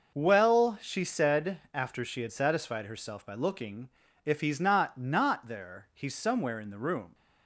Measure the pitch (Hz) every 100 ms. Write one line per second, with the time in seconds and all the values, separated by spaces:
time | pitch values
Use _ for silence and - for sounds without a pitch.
0 | _ 143 160 196 226 233 233 208 - 190
1 | 180 - 147 147 160 175 _ 143 127 -
2 | 120 127 113 - 139 160 - 110 104 110
3 | - 104 - 104 165 190 110 104 127 _
4 | _ _ 147 147 151 143 185 202 156 -
5 | 127 165 285 220 117 110 90 98 - _
6 | 139 - 214 254 135 113 104 101 139 160
7 | 87 _ _ _